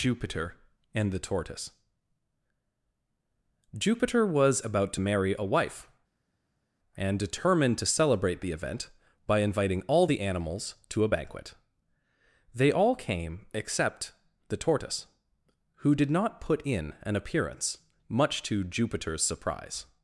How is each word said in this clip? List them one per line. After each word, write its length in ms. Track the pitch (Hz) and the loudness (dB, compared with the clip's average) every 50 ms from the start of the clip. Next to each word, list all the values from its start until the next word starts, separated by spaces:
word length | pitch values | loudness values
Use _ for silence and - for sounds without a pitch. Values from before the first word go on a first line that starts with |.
| - | 0
JUPITER 480 | 127 120 - - - - - 80 87 - _ _ _ _ _ _ _ - | 0 -2 -2 -4 -6 -4 -6 -6 -6 -8 _ _ _ _ _ _ _ -2
AND 160 | 110 107 101 | -2 0 0
THE 80 | 92 90 | -2 -4
TORTOISE 540 | - - 101 90 76 - - - - - _ _ _ _ _ _ _ _ _ _ _ _ _ _ _ _ _ _ _ _ _ _ _ _ _ _ _ _ _ _ _ _ _ _ _ _ _ _ _ _ - | -4 -2 -4 -4 -4 -6 -10 -12 -12 -14 _ _ _ _ _ _ _ _ _ _ _ _ _ _ _ _ _ _ _ _ _ _ _ _ _ _ _ _ _ _ _ _ _ _ _ _ _ _ _ _ -8
Jupiter 480 | 104 - 190 233 233 247 - - 240 220 | 0 2 2 2 2 0 2 2 2 2
was 400 | 202 160 143 135 139 131 - - | 4 4 4 6 6 4 2 -2
about 280 | 113 104 101 98 95 - | 0 0 0 0 2 0
to 80 | - | 0
marry 360 | 95 101 104 101 95 95 98 | 0 2 2 2 2 2 0
a 60 | - | -2
wife, 480 | 104 98 120 165 123 69 - - - _ _ _ _ _ _ _ _ _ _ _ _ _ _ _ _ _ _ _ _ _ _ | -2 0 2 2 2 0 -6 -14 -18 _ _ _ _ _ _ _ _ _ _ _ _ _ _ _ _ _ _ _ _ _ _
and 240 | - 98 98 98 98 | -4 -2 0 0 0
determined 580 | 104 98 - - - 175 190 165 143 123 113 - | -2 -4 -4 -2 2 2 4 4 4 2 2 0
to 160 | 104 - - | 0 -2 2
celebrate 460 | - 160 147 120 92 - 92 90 - | 2 4 4 4 2 2 -2 -2 -2
the 100 | - 90 | -4 -6
event 400 | 80 78 - 67 80 127 - - _ _ _ _ _ _ _ - | -6 -4 -6 -8 -8 -8 -10 -14 _ _ _ _ _ _ _ 0
by 100 | 107 107 | 2 2
inviting 440 | 104 104 95 104 101 95 92 92 | 2 2 2 2 2 2 0 -2
all 260 | - - 139 170 185 | 0 2 4 4 4
the 160 | 165 143 - | 4 2 0
animals 540 | 101 98 90 90 85 78 85 107 - - - _ _ | 0 -2 -2 -2 -4 -4 -6 -6 -8 -12 -14 _ _
to 160 | _ - 110 107 | _ 0 0 2
a 60 | 107 | 2
banquet. 460 | 87 80 73 - - 50 - - - _ _ _ _ _ _ _ _ _ _ _ _ _ _ _ _ _ _ _ - | 2 -2 -2 -10 -14 -14 -16 -16 -20 _ _ _ _ _ _ _ _ _ _ _ _ _ _ _ _ _ _ _ 0
They 160 | 117 131 143 | 4 4 4
all 240 | - 170 196 240 262 | 6 6 4 4 2
came 540 | - - - 104 85 82 82 82 98 - - | 0 -2 -4 -4 -4 -4 -6 -8 -12 -14 -8
except 600 | - 110 - - - - 151 110 - - - - _ _ _ _ _ _ _ | -8 -8 -6 -4 -2 0 -2 -2 -2 -6 -14 -14 _ _ _ _ _ _ _
the 100 | _ 107 | _ -6
Tortoise, 520 | 98 - 160 156 - - - - - - _ _ _ _ _ _ _ _ _ _ _ _ _ _ _ | -2 0 0 0 0 0 -6 -8 -10 -10 _ _ _ _ _ _ _ _ _ _ _ _ _ _ _
who 180 | - 143 147 | 2 2 4
did 120 | 143 147 139 | 4 2 2
not 320 | 151 175 214 - - - | 2 0 0 -2 -4 -8
put 240 | - - 160 - - | 0 0 0 0 0
in 300 | 143 127 90 76 76 - - | -2 -2 -2 -4 -6 -10 -8
an 140 | - 104 104 | -4 -2 -2
appearance, 640 | 98 - - - 165 110 69 60 - - - - - _ _ _ _ _ _ | -2 -2 -2 -2 -2 -2 -2 -4 -6 -6 -6 -6 -8 _ _ _ _ _ _
much 320 | 113 120 147 151 - - - | 0 2 2 2 0 -6 -4
to 180 | - 110 101 | -2 -2 -2
Jupiter's 640 | 92 90 - - 117 113 - - - - 80 78 - | -2 -2 0 -2 0 0 -2 -6 -4 -6 -2 -2 -2
surprise. 600 | - 82 - - - 78 - - - - - - _ _ _ | -2 -2 -4 -4 -6 -6 -6 -10 -12 -12 -12 -14 _ _ _